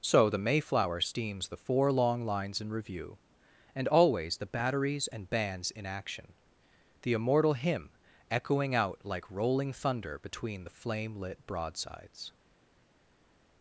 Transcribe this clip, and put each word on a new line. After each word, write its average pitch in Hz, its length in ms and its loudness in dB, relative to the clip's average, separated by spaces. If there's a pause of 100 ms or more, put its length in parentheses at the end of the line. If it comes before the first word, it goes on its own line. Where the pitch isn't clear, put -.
So 113 280 6
the 101 80 0
Mayflower 107 600 0
steams 101 500 -6
the - 120 -10
four 135 300 2
long 120 340 2
lines 101 340 -2
in 107 120 -6
review; 92 480 -8 (560)
and 127 120 -2
always 131 500 6
the 107 100 -6
batteries 139 600 -2
and 101 220 -10
bands 98 400 -2
in 104 160 -10
action, 95 480 -8 (720)
the 123 100 2
immortal 143 400 4
hymn 123 380 -2 (400)
echoing 139 420 0
out 104 320 0
like 92 240 -4
rolling 131 440 0
thunder 104 440 -2
between 101 480 -8
the - 80 -12
flame 110 460 -6
lit 92 280 -8
broadsides. 82 880 -8 (1300)